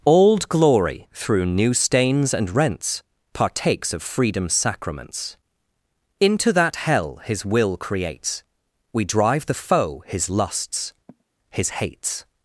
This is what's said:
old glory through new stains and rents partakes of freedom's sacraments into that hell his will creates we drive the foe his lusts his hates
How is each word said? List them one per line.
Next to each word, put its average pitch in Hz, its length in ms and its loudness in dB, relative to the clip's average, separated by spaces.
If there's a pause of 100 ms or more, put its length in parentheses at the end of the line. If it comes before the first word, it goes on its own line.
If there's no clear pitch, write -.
old 190 440 6
glory 120 640 2
through 95 320 0
new 101 300 2
stains 131 580 0
and 98 240 -2
rents 131 480 -2 (300)
partakes - 600 -2
of 80 80 -8
freedom's 104 520 -2
sacraments - 840 -6 (880)
into 208 320 2
that 170 240 2
hell 90 480 -2
his 104 200 -4
will 101 300 2
creates - 680 -6 (500)
we 113 100 0
drive 107 440 0
the - 140 -4
foe 101 460 0
his 95 220 -4
lusts - 640 -4 (560)
his - 200 -2 (100)
hates - 460 -8 (180)